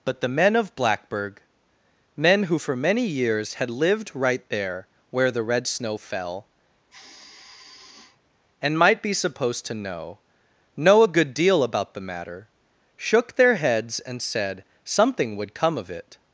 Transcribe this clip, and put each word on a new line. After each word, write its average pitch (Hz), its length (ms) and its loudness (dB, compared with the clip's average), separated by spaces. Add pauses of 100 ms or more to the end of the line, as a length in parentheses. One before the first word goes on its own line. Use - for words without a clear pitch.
But 127 180 -4
the 131 60 0
men 165 280 2
of 226 200 0
Blackburg 104 640 -2 (760)
men 185 260 4
who 165 160 0
for 143 160 -4
many 196 320 0
years 117 480 0
had 127 140 -4
lived 175 440 0
right 127 360 -2
there 95 380 -4 (240)
where 127 200 2
the 117 100 -2
red 120 240 0
snow 110 320 -4
fell, 92 520 -8 (2250)
and 151 160 0
might 202 240 2
be 208 100 -4
supposed 131 520 -4
to 117 100 -10
know 92 440 -10 (580)
know 196 260 6
a 233 60 8
good 156 260 2
deal 165 300 2
about 110 320 -4
the 104 60 -10
matter 90 480 -10 (460)
shook - 400 0
their 247 200 6
heads 117 460 0
and 123 200 -10
said 98 420 -4 (220)
something 202 500 0
would 101 200 -8
come 165 220 0
of 92 140 -8
it. - 300 -14 (140)